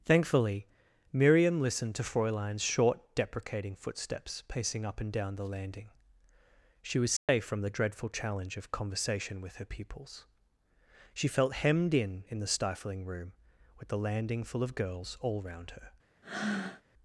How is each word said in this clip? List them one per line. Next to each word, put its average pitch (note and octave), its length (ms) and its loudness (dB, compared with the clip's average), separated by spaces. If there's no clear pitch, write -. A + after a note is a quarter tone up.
Thankfully B2 640 4
Miriam D#3+ 480 8
listened A#2+ 340 0
to - 80 -4
Fräulein's G#2+ 580 0
short, - 540 2
deprecating G2+ 600 -2
footsteps - 720 -8
pacing A2 380 -4
up G2+ 160 -6
and G#2+ 100 -4
down G2+ 240 -2
the G2 120 -6
landing. G2 420 -8
She - 180 0
was A#2+ 120 4
safe A#2+ 320 4
from G#2 200 -4
the G2+ 100 0
dreadful G#2+ 380 0
challenge G2 480 -4
of - 160 -8
conversation G2+ 680 -4
with F2+ 140 -12
her G2+ 100 -10
pupils. - 640 -12
She - 160 0
felt C3+ 260 2
hemmed E3 380 4
in G2 340 0
in A2+ 120 -6
the G2+ 80 -4
stifling F#2+ 580 -2
room F2+ 280 -8
with - 80 -14
the G#2+ 100 -2
landing A2 460 0
full A#2+ 200 -2
of B2+ 120 -4
girls F2+ 460 -4
all G#2+ 200 -2
round E2+ 300 -10
her. - 220 -18